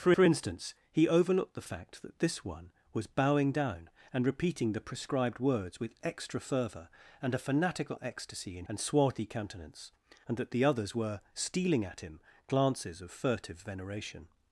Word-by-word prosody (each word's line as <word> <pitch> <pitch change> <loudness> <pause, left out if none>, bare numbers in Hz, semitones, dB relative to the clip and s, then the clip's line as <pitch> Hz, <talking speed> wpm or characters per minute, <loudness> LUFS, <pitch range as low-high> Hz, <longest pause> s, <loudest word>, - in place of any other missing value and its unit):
For 180 - +7
for 185 - +8
instance 165 -4 +4 0.2
he 160 +1 +6
overlooked 180 +3 +4
the - - -10
fact - - -11
that - - -15
this 165 -2 0
one 90 -2 -10 0.2
was 115 - -5
bowing 140 0 +5
down, 125 - -2 0.2
and 130 -1 +1
repeating 135 -5 +1
the 110 - -3
prescribed 130 0 -2
words 125 -9 0
with 115 -1 -5
extra 165 0 -4
fervour, 110 - -3 0.3
and 130 -2 0
a - - +2
fanatical 150 +6 0
ecstasy 90 - -7
in 90 - -11
and 105 -2 -6
swarthy 130 -5 +3
countenance, 95 - -9 0.4
and - - -1
that - - -5
the 125 - +3
others 115 -9 +3
were 110 -3 -2 0.2
stealing 175 - +2
at 90 - -11
him 80 -3 -13 0.3
glances 130 -10 +1
of 90 0 -13
furtive 85 - -2
veneration. 95 -5 -9
125 Hz, 170 wpm, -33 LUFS, 100-145 Hz, 0.4 s, for